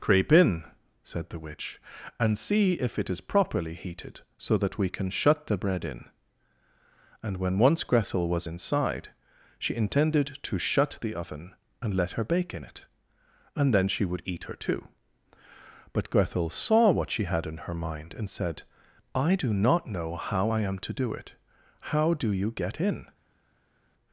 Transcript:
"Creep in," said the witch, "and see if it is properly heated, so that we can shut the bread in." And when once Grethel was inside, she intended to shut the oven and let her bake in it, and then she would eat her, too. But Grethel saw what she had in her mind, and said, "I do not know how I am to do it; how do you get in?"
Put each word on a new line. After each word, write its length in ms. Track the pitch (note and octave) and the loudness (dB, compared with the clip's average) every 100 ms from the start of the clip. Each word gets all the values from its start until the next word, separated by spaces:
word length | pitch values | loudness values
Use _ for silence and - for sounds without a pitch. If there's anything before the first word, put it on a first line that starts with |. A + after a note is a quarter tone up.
"Creep 300 | - F#2+ F#2 | 6 4 8
in," 320 | D#3+ D#3 E2 - _ _ _ | 6 6 2 -8 _ _ _
said 260 | - F2 E2 | -8 -8 -6
the 80 | E2 | -8
witch, 420 | D#2+ - - - - - - - | -10 -10 -12 -14 -20 -18 -18 -2
"and 180 | A2+ G#2+ | 0 0
see 360 | - G#3 G3 | 2 2 4
if 240 | F#3 B2 - | 2 -2 -2
it 100 | G2 | -4
is 140 | F2+ | -4
properly 540 | - G3+ F#3+ G2+ E2 | 0 0 2 -2 -4
heated, 460 | E2+ F2+ E2+ E2 - _ | -8 -10 -10 -14 -16 _
so 220 | _ - G#2 | _ 0 2
that 220 | G2 - | 2 0
we 100 | F#2+ | -2
can 220 | - F#2+ | 0 -4
shut 340 | - D3 D3 | 2 2 2
the 120 | - G2+ | 0 -2
bread 280 | G2+ F#2 | 0 -2
in." 240 | D#2+ A#1 - _ _ _ _ _ _ _ _ _ _ _ | -4 -8 -14 _ _ _ _ _ _ _ _ _ _ _
And 160 | G#2+ F#2 | -6 -2
when 220 | F#2 F#2+ | 0 4
once 240 | B2 E3 | 4 4
Grethel 440 | - A#2 G#2+ F#2+ E2+ | 2 2 2 -2 0
was 200 | E2+ E2 | 0 -2
inside, 640 | E2+ - C#3+ A2+ C2 - _ _ _ _ _ | -6 -4 -2 -2 -4 -10 _ _ _ _ _
she 160 | - B2 | -6 -2
intended 640 | G#2 C#3 D#3 D3 C3+ - | 0 2 2 2 0 -6
to 140 | - F#2 | -4 -4
shut 420 | - - C#3+ - | 0 0 0 -2
the 120 | A2 | -6
oven 400 | F2 E2+ D2+ F2 _ _ _ | -6 -8 -10 -12 _ _ _
and 120 | A2 | -2
let 180 | F#2 F2 | 0 0
her 120 | - | -2
bake 300 | A2 F3+ F3 | 0 0 -2
in 100 | E2+ | -8
it, 220 | B1+ - - _ _ _ _ _ _ - | -12 -18 -20 _ _ _ _ _ _ 0
and 160 | C#3 | 4
then 160 | G#2 F#2+ | 6 4
she 160 | - F#2 | 0 -2
would 160 | F2 | -2
eat 220 | F#2+ F2 | -4 -8
her, 120 | - | -8
too. 320 | - - C2+ - _ _ _ _ _ - - - - - | -6 -4 -4 -6 _ _ _ _ _ -20 -20 -20 -20 -4
But 180 | A2 - | -4 2
Grethel 400 | A2+ F2+ - E2 | 2 2 0 -2
saw 400 | - - A3 A3+ | -2 2 6 6
what 180 | G#2 D#2 | 4 0
she 140 | - | -2
had 240 | F#2 F2+ D#2+ | 0 0 -2
in 100 | D#2+ | -8
her 160 | - | -6
mind, 400 | E2+ E2 D#2 D#2 | -4 -4 -6 -10
and 160 | - G#2 | -8 -8
said, 320 | - F2+ D#2 - _ _ _ _ | -4 -4 -4 -14 _ _ _ _
"I 200 | B2+ D3+ | 0 2
do 160 | F#3+ B2 | 2 2
not 360 | G2+ G#2+ E3 - | 4 4 2 0
know 280 | F#2+ E2 | -4 -4
how 360 | E2+ - F#2+ G#2+ | -4 -2 0 2
I 120 | A2 | 2
am 180 | G2+ F#2+ | 0 -4
to 120 | - | -6
do 200 | G#2 B2 | -4 -2
it; 240 | A2+ - - _ _ _ _ | -4 -12 -20 _ _ _ _
how 340 | - D3+ D#3 | -2 0 2
do 180 | E3 A2 | 2 0
you 180 | F#2+ G#2 | 0 -2
get 300 | - F2+ - | -2 -4 0
in?" 280 | G3 D3 - _ _ _ _ _ _ _ _ _ _ | -2 -2 -10 _ _ _ _ _ _ _ _ _ _